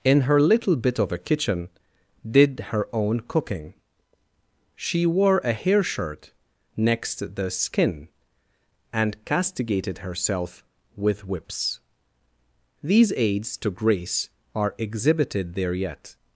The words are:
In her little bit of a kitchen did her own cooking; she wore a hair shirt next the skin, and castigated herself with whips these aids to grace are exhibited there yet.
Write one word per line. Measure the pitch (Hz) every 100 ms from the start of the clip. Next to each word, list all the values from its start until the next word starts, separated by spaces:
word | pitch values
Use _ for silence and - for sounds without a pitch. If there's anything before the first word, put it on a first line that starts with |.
In | 131 143
her | 131 147
little | 156 233 214
bit | 143 127 120
of | 98
a | 90
kitchen | - 151 - 87 85 _ _ _ _ _ 110
did | 127 143 123 107
her | 107 -
own | 117 104 113
cooking; | - 160 - 90 76 - _ _ _ _ _ _ _ _ _ -
she | - 170 170
wore | 175 196 190
a | 123
hair | 110 180 208
shirt | 175 - 82 76 - _ _ _ _ -
next | 110 117 - - 98
the | 101 95
skin, | - - - 147 76 71 _ _ _ _ _ _ _ _
and | 110 107 104
castigated | - 151 185 - 117 98 98 87
herself | 95 87 - 95 87 - _ _ _
with | - 104 98
whips | 95 92 - - - - _ _ _ _ _ _ _ _ _ _
these | 147 214 214
aids | 214 110 101 107 -
to | 104
grace | 90 110 98 90 - - _ _
are | 107 104 -
exhibited | 107 110 123 160 139 101 87
there | 92 90
yet. | 90 92 76 - - _